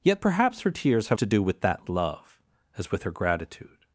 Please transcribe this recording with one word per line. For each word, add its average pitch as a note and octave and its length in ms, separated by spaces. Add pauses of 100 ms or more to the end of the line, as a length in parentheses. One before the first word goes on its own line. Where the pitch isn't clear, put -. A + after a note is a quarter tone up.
Yet G3 180
perhaps A3 400
her F#3 100
tears A#2+ 380
have A#2 100
to A2 100
do G#2 160
with F#2 200
that - 280
love F2 520 (380)
as - 140
with - 100
her E2+ 100
gratitude. E2+ 680 (160)